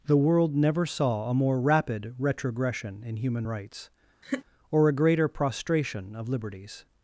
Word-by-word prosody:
The 145 -1 +6
world 160 +1 +4
never 155 +4 +3
saw 120 -7 -1
a - - 0
more 135 -1 +2
rapid 125 -6 +1
retrogression 125 -6 -3
in 115 -2 -7
human 120 -1 -3
rights, 110 -1 -9 0.8
or 155 -2 +6
a 150 - +3
greater 160 +2 +4
prostration 135 - -2
of 115 +1 -9
liberties. 110 -5 -7
130 Hz, 145 wpm, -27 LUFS, 110-150 Hz, 0.8 s, The